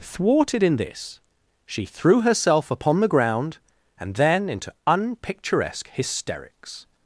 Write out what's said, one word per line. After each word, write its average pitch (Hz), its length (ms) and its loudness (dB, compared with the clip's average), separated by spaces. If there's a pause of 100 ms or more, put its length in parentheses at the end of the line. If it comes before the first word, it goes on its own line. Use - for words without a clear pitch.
Thwarted 240 600 0
in 165 140 4
this, - 420 -8 (460)
she - 200 -8
threw 214 360 4
herself 185 500 2
upon 151 280 0
the 214 80 2
ground, 131 520 0 (400)
and 95 160 -8
then 170 340 2
into 107 240 -8 (140)
unpicturesque 190 1040 -2
hysterics. - 960 -10 (180)